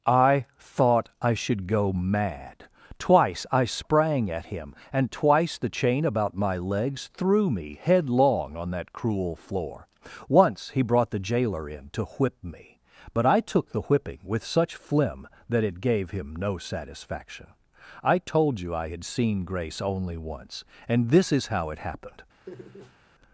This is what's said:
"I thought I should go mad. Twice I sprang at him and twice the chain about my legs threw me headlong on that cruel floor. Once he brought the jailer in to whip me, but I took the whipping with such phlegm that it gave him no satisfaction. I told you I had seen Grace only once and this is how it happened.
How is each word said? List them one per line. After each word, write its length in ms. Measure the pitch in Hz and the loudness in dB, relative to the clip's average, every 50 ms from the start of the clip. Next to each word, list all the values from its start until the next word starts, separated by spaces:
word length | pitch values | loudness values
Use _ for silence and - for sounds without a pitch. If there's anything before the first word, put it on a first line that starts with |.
| _ | _
"I 400 | 135 123 127 127 135 139 139 127 _ _ | 4 4 6 6 4 4 2 0 _ _
thought 520 | _ - - - - 135 123 120 117 107 - _ _ | _ -20 -10 0 2 4 4 4 4 2 -2 _ _
I 140 | - 120 117 | 0 0 0
should 320 | - - - 123 98 92 | 0 0 -2 -2 -2 0
go 260 | 90 110 104 104 98 95 | 0 0 2 2 2 0
mad. 720 | 92 90 95 101 104 104 95 76 67 65 - - _ - _ _ _ - - - | 0 0 0 0 0 0 -2 -4 -8 -12 -16 -18 _ -20 _ _ _ -20 -20 -16
Twice 480 | _ - - 180 175 139 101 85 - - - | _ 2 6 6 6 6 4 0 -8 -6 0
I 140 | - 131 127 | 2 2 2
sprang 640 | 110 - - - _ 151 151 156 160 151 131 113 92 | 2 -4 -10 -2 _ 2 4 4 4 2 0 0 0
at 160 | 80 82 - | -2 -4 -6
him 260 | - 104 85 76 73 - - - - | -6 -8 -8 -8 -12 -16 -20 -16 -4
and 200 | - 135 135 113 | 0 0 0 0
twice 480 | - - - 147 143 156 175 165 - - | -2 0 2 4 4 4 2 -2 -4 -6
the 100 | - 113 | -6 -6
chain 360 | - - - 123 123 139 160 | -2 0 0 2 2 2 0
about 280 | 151 104 110 104 101 - | 0 0 0 -2 -2 -2
my 240 | 95 104 98 92 | -2 0 0 0
legs 540 | 90 87 95 101 101 117 139 139 131 - - _ | -2 -2 -2 -2 -2 -2 -4 -4 -8 -12 -16 _
threw 380 | - 175 190 196 214 208 180 | -2 0 2 4 4 2 2
me 280 | 120 90 78 78 73 - | 0 -2 -4 -8 -12 -6
headlong 760 | - 160 185 185 160 127 120 123 135 139 120 90 71 69 73 | 2 4 4 4 4 2 4 4 6 6 4 2 -2 -4 -6
on 160 | 82 87 90 | -6 -4 -4
that 220 | 90 90 82 _ - | -4 -4 -6 _ -10
cruel 420 | - - 117 107 98 92 87 80 | -4 -2 0 0 0 -2 -2 -4
floor. 520 | - - - 95 92 82 71 62 - - _ _ _ _ - - - - | -8 -10 -6 -4 -4 -4 -4 -8 -14 -18 _ _ _ _ -20 -20 -18 -4
Once 420 | - 131 170 190 151 98 - - - | 4 6 6 6 6 2 -4 -14 -4
he 120 | - 131 | 0 0
brought 300 | 127 104 120 120 120 - | 2 4 4 2 2 2
the 80 | - 104 | -2 -6
jailer 500 | 92 95 117 123 127 113 92 80 78 73 | -4 -2 0 0 0 0 -2 -4 -6 -8
in 200 | 76 73 69 71 | -10 -12 -14 -8
to 160 | - - 104 | -6 -6 -6
whip 300 | - - - 135 123 _ _ | -6 0 0 0 0 _ _
me, 380 | - 87 - - - - _ _ _ _ _ - - - _ | -14 -14 -14 -14 -20 -20 _ _ _ _ _ -20 -20 -4 _
but 140 | 117 117 | 2 4
I 140 | 127 170 226 | 4 4 2
took 300 | 226 - - 175 - _ | 0 0 -2 -2 -2 _
the 100 | - 110 | -6 -6
whipping 380 | - - 139 147 _ - 69 - - | 2 2 2 2 _ -4 -12 -12 -6
with 200 | - 107 113 - | -4 -4 -4 -4
such 320 | - - 165 170 - - | 0 2 2 2 2 -4
phlegm 520 | - - - 143 147 143 98 69 67 67 - _ - _ | -18 -6 0 0 2 2 0 -4 -8 -16 -20 _ -20 _
that 160 | - 117 117 110 | -2 0 0 0
it 180 | 104 87 90 | 0 -2 -2
gave 280 | 98 123 113 104 95 82 | 0 0 0 0 0 -4
him 260 | - 98 76 71 78 | -6 -8 -8 -6 -6
no 220 | 82 95 104 98 | -4 -2 -2 -4
satisfaction. 880 | 85 - - - 82 76 69 73 - - _ 82 73 - - - - - - - _ _ _ _ _ - - - - | -4 -6 -8 -8 -8 -8 -10 -14 -16 -10 _ -10 -10 -10 -14 -18 -18 -18 -20 -20 _ _ _ _ _ -20 -20 -20 -2
I 180 | - 127 165 185 | 0 2 2 2
told 420 | _ - - 156 156 147 127 95 | _ 0 2 2 2 2 0 -2
you 120 | 90 85 85 | -4 -4 -4
I 160 | 80 82 80 | -4 -4 -6
had 140 | 85 85 82 | -8 -10 -12
seen 400 | - - - 120 113 104 95 90 | -8 -2 0 0 0 0 -2 -4
Grace 380 | 82 92 90 85 80 - - | -4 -4 -6 -6 -6 -8 -4
only 340 | 107 98 95 95 92 90 85 | -4 -4 -2 -2 -4 -6 -6
once 460 | 82 80 80 76 67 - - - - - _ - - - | -8 -8 -10 -10 -12 -14 -16 -16 -18 -18 _ -20 -18 -4
and 220 | - 117 120 120 117 | 0 0 0 2 4
this 240 | 139 180 185 - 156 | 4 4 4 4 -2
is 140 | 135 - | -2 -2
how 240 | - 98 92 82 78 | -2 -4 -4 -4 -6
it 80 | 78 - | -8 -8
happened. 440 | - 90 69 - - - - - - _ _ _ _ 190 180 - - - - 196 - - _ _ _ _ _ _ _ _ | -10 -10 -10 -10 -16 -18 -18 -20 -20 _ _ _ _ -18 -18 -18 -18 -20 -20 -20 -20 -20 _ _ _ _ _ _ _ _